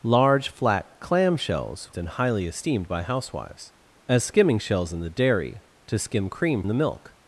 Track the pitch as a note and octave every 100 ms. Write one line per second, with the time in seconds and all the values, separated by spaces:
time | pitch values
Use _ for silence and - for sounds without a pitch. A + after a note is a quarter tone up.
0 | A#2+ A#2+ C3+ C#3 C3+ - B2 G2 - -
1 | - F3 F#3 E3 - D#2+ A1 - - -
2 | F2 - B2+ G#2+ F2 - E3 A#2+ E2+ F2
3 | E2 B2+ - D2 G1+ - - _ _ _
4 | - B2 - - F#3+ A2 - F#2+ F2 E2+
5 | E2+ E2 C3 G#2+ C2+ - _ _ - A2
6 | - A2 F#2+ - E3+ A#2+ F#2 A#2 D3+ -
7 | - _